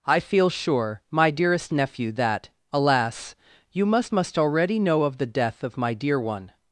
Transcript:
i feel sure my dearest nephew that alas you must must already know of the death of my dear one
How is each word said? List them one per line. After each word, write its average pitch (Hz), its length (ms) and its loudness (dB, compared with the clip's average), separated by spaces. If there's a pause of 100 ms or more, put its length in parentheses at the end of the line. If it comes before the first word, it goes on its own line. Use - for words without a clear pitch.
i 156 120 4
feel 185 300 2
sure 117 640 -2
my 160 180 4
dearest 170 420 0
nephew 131 420 -2
that 110 360 -2 (240)
alas 135 640 0 (340)
you 190 140 -2
must 220 300 0
must 185 260 0
already 165 400 2
know 165 240 2
of 139 160 -2
the 139 80 -2
death 117 380 -4
of 123 120 -8
my 120 180 -2
dear 139 260 -2
one 104 320 -6 (200)